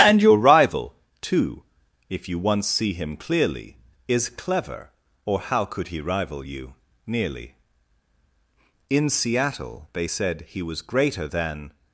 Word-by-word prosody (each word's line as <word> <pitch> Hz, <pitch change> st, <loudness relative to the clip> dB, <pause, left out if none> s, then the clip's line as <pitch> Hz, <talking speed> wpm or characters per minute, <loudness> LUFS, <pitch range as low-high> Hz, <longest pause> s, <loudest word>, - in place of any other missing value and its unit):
And 210 Hz, 0 st, +8 dB
your 215 Hz, +1 st, +8 dB
rival, -, -, +6 dB, 0.3 s
too, -, -, -1 dB, 0.5 s
if -, -, -7 dB
you 85 Hz, -2 st, -4 dB
once 105 Hz, +2 st, +1 dB
see 105 Hz, 0 st, +1 dB
him 75 Hz, -4 st, -7 dB
clearly, 120 Hz, -, -2 dB, 0.3 s
Is 120 Hz, -1 st, +1 dB
clever, 185 Hz, -2 st, -5 dB, 0.4 s
or -, -, 0 dB
how -, -, -1 dB
could -, -, -8 dB
he 80 Hz, -3 st, -7 dB
rival 85 Hz, -4 st, -4 dB
you, 65 Hz, -1 st, -12 dB, 0.3 s
nearly? 70 Hz, -, -5 dB, 1.3 s
In 145 Hz, +2 st, +2 dB
Seattle 125 Hz, -, -1 dB
they 85 Hz, -1 st, -4 dB
said 85 Hz, -3 st, -3 dB
he 95 Hz, -, -8 dB
was 80 Hz, -1 st, -7 dB
greater 130 Hz, -, 0 dB
than 75 Hz, -1 st, -6 dB
90 Hz, 135 wpm, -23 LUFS, 75-125 Hz, 1.3 s, And